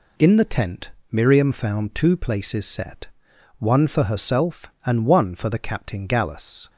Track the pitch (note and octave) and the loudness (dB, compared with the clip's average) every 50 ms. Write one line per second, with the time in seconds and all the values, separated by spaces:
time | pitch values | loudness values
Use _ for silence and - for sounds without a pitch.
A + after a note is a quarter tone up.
0 | _ _ _ _ - F3 G#3 A3 - - - - G#2+ F2 F#2 - - - - - | _ _ _ _ 4 6 6 4 2 0 0 -2 -2 -2 -6 -12 -14 -20 -20 -20
1 | _ _ - A2 A2+ C3 C#3 C#3+ C#3 C#3 B2+ - - G#2+ G#2 G#2+ G#2+ G2+ - - | _ _ -2 2 4 6 6 6 4 2 -2 -2 -4 -4 -2 -2 -4 -6 -4 0
2 | D3+ E3+ F#3 F3+ - - A2 G2+ - - - G#2+ F#2+ - - - F#2+ - - - | 2 2 2 0 -2 -4 -4 -4 -4 -4 -4 -2 -2 -2 -2 -2 -4 -10 -12 -18
3 | - - - _ _ _ _ _ _ _ _ _ G#2+ A2 B2 C#3 D#3 D3 - D#3+ | -20 -20 -20 _ _ _ _ _ _ _ _ _ 0 2 4 4 2 2 2 0
4 | B2+ F#2 G#2+ G2+ - - B2+ B2+ D#3 F3+ - - - - _ _ _ B2+ A#2+ A#2 | 0 0 -2 -4 -2 -2 0 0 0 -2 -6 -10 -20 -20 _ _ _ -2 -2 0
5 | A2 B2 F3 F3+ A#2 F2+ F2 - - A2 A2 A2+ - - A2+ - _ - - G2 | 4 4 4 4 4 0 -6 -6 -6 -4 -4 -4 -4 -6 -6 -6 _ -10 -10 -10
6 | G2 F#2+ B2 A#2+ G2+ D#2 D2 - - - - - - - _ | -4 -2 -2 -2 -2 -2 -6 -6 -4 -4 -4 -6 -8 -10 _